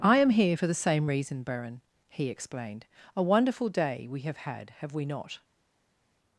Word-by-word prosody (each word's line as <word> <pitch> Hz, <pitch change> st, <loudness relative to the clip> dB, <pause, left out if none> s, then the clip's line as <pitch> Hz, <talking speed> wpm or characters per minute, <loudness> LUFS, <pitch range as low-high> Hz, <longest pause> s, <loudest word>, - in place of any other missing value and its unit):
"I 230 Hz, +5 st, +9 dB
am 275 Hz, -2 st, +7 dB
here 200 Hz, -7 st, +5 dB
for 175 Hz, -, -1 dB
the 170 Hz, -1 st, 0 dB
same 150 Hz, -4 st, +2 dB
reason, 140 Hz, -1 st, -2 dB
Baron," 120 Hz, -1 st, -7 dB, 0.3 s
he 140 Hz, -4 st, -3 dB
explained. 120 Hz, -3 st, -9 dB, 0.3 s
"A 185 Hz, -, +2 dB
wonderful 230 Hz, +4 st, +3 dB
day 155 Hz, -10 st, -1 dB
we 135 Hz, +2 st, -7 dB
have 150 Hz, -, -6 dB
had, 115 Hz, -8 st, -9 dB
have 150 Hz, -1 st, -9 dB
we 150 Hz, -2 st, -4 dB
not?" 140 Hz, -2 st, -7 dB
150 Hz, 180 wpm, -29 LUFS, 130-185 Hz, 0.3 s, I